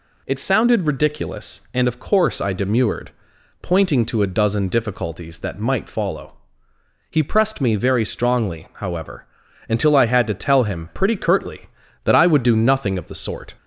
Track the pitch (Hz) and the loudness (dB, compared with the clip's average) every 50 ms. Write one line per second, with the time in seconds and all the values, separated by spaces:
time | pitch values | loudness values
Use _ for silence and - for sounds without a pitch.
0 | _ _ _ _ _ - 135 - - - 190 208 240 240 240 202 165 151 139 127 | _ _ _ _ _ -4 -2 -2 2 2 2 2 4 4 2 2 2 0 0 2
1 | 147 151 - - 82 82 80 - - - - - - - - 123 123 123 120 - | 0 0 0 -4 -6 -6 -6 -6 -6 -6 -8 -8 -12 -6 -2 0 0 0 -2 -4
2 | - - 208 190 175 123 - - 80 101 95 92 98 95 107 123 127 107 85 - | -2 0 2 2 2 2 0 -2 -2 -2 -2 -2 -2 0 2 2 2 2 0 -4
3 | - - _ _ _ _ _ _ _ _ _ _ - - 147 196 202 - 151 123 | -8 -14 _ _ _ _ _ _ _ _ _ _ -2 0 2 2 2 2 2 0
4 | 113 - - 110 104 95 92 110 107 104 101 104 98 92 - 117 - 104 92 - | 0 0 0 0 0 0 2 0 0 0 0 0 -2 0 0 -2 -2 -2 -6 -4
5 | 92 82 82 - 85 82 82 - - 90 - - 107 127 135 117 - - - 110 | -6 -6 -6 -8 -10 -12 -10 -8 -8 -8 -6 -4 -4 -2 -2 -4 -6 -6 -6 -4
6 | 104 98 80 73 71 - - - _ _ _ _ _ _ _ _ _ _ _ _ | -4 -4 -6 -8 -10 -14 -18 -20 _ _ _ _ _ _ _ _ _ _ _ _
7 | _ _ - 160 151 - - 214 214 - - - 139 120 107 101 110 131 131 120 | _ _ -2 -2 0 2 2 2 2 0 -2 -2 0 0 0 0 0 0 0 0
8 | 110 - - - 123 120 123 123 113 98 85 78 78 - _ - 104 92 87 82 | 0 -2 -2 -2 0 0 0 0 0 -2 -4 -8 -12 -18 _ -8 -6 -6 -6 -6
9 | 78 - 57 - - _ _ _ _ _ _ _ - - 117 120 - 151 147 139 | -8 -10 -14 -16 -18 _ _ _ _ _ _ _ -4 -4 -2 2 2 4 4 4
10 | 123 110 123 123 117 107 101 - - - 139 135 117 104 95 82 82 - - - | 4 4 2 0 0 0 -2 -4 0 2 2 2 2 0 -2 -4 -6 -10 0 0
11 | - 202 233 - - - 180 - 104 90 78 - - - _ _ _ _ _ _ | 2 2 2 0 2 0 0 0 0 -6 -12 -12 -16 -20 _ _ _ _ _ _
12 | _ - 113 135 165 180 160 139 113 123 113 110 113 127 135 127 - 98 95 90 | _ 2 4 4 6 4 4 4 4 4 4 4 4 4 2 2 0 -2 -2 -2
13 | 85 - - - - - 87 67 - - - _ _ | -6 -6 -8 -6 -6 -6 -6 -8 -10 -14 -18 _ _